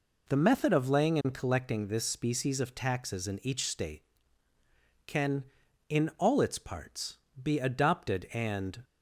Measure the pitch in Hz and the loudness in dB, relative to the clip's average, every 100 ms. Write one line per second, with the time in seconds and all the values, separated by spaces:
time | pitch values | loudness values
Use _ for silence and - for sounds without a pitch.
0 | _ _ _ 139 180 269 294 160 127 143 | _ _ _ 4 4 4 4 2 4 4
1 | 156 160 131 127 127 127 127 110 101 110 | 4 2 0 -2 0 0 0 -4 -2 -2
2 | - - 120 120 143 135 120 - 131 127 | -2 -4 -4 -2 -2 -2 -4 -4 -2 -2
3 | - 95 95 98 127 131 - - 85 76 | -4 -6 -6 -4 -4 -4 -4 -4 -6 -6
4 | _ _ _ _ _ _ _ _ _ _ | _ _ _ _ _ _ _ _ _ _
5 | - 156 143 139 135 _ _ _ _ 151 | -6 -2 0 -2 -6 _ _ _ _ 0
6 | 156 - 190 269 120 - - 85 65 - | 0 2 4 4 2 -2 -10 -12 -10 -10
7 | - - _ 135 139 147 123 127 147 175 | -12 -12 _ -6 -2 0 0 2 2 2
8 | - 95 - 117 113 101 95 104 - _ | -2 -4 -4 -4 -2 -2 -4 -8 -18 _